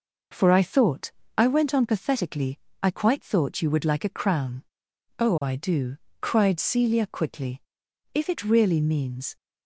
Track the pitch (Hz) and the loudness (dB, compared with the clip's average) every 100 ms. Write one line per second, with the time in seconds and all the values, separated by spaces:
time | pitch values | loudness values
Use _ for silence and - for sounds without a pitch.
0 | _ _ _ - 180 185 185 277 214 135 | _ _ _ 0 4 4 2 2 2 0
1 | - - - - 247 285 302 277 240 214 | -10 -16 -8 0 2 2 0 0 0 -2
2 | - 269 170 147 131 139 - - 185 - | -2 -4 -4 -4 -4 -6 -16 -4 -4 0
3 | 214 277 - 190 147 - 156 151 156 151 | 0 0 -2 0 0 -2 0 0 0 -2
4 | - - 202 160 131 127 _ _ _ _ | -4 -4 -2 -2 -4 -8 _ _ _ _
5 | _ - 233 165 135 131 185 160 127 139 | _ -2 0 0 -2 -4 -2 -2 -2 -8
6 | - _ - 233 196 175 - 240 240 226 | -18 _ -2 2 2 0 -2 0 0 0
7 | 214 - 160 - 131 127 _ _ _ _ | -2 -4 -6 -4 -8 -8 _ _ _ _
8 | _ 294 302 349 208 226 208 160 151 156 | _ -4 -4 -4 2 4 4 2 2 0
9 | 131 123 - - _ _ | -4 -6 -12 -14 _ _